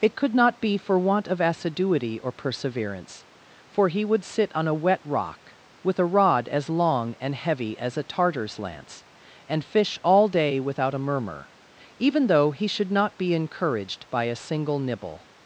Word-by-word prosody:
It 215 0 +3
could 280 -4 -1
not 245 -1 +5
be 210 -2 +1
for 195 -1 +1
want 195 +3 +2
of 185 0 -2
assiduity 165 -7 0
or 125 - -5
perseverance; 120 - -6 0.4
for 200 -1 +3
he 200 +4 -1
would 215 -2 +1
sit 215 -2 -1
on 160 +1 0
a 155 - +1
wet 180 +5 +2
rock, 145 -1 -5 0.3
with 190 0 -1
a 180 - +5
rod 180 -10 +4
as 145 +2 -3
long 160 -9 +1
and 135 +2 -4
heavy 125 -6 -3
as 125 +2 -5
a 150 - -2
Tartar's 155 - -1
lance, 95 -7 -11 0.4
and 155 +1 -2
fish 210 +3 +1
all 195 +4 +7
day 155 -8 +1
without 135 0 -2
a 135 0 -4
murmur, 135 -9 -5 0.5
even 280 +2 +3
though 150 -9 +5
he 165 +8 -4
should 205 -1 -1
not 200 0 +1
be 180 -2 +1
encouraged 155 - -3
by 120 -2 -1
a 120 0 -2
single 150 +2 -3
nibble. 125 -6 -7
160 Hz, 185 wpm, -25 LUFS, 130-195 Hz, 0.5 s, all